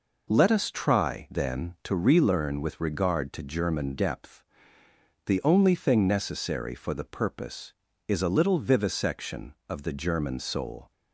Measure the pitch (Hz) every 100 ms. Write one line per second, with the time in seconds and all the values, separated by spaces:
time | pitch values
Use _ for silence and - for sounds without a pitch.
0 | _ _ _ 110 190 214 - - - 117
1 | 76 57 - 82 67 64 85 - - 92
2 | 98 170 120 90 73 71 78 - 82 76
3 | 95 82 69 - 69 80 85 76 69 67
4 | 92 69 - - _ _ _ _ _ _
5 | _ _ - 95 147 190 190 180 - 117
6 | 95 101 - 82 - 69 58 62 - 76
7 | - - 104 - - - - _ _ _
8 | - 92 87 104 185 180 104 127 98 -
9 | 90 - - 57 55 - - 78 71 71
10 | 85 85 71 65 - 76 60 58 - _
11 | _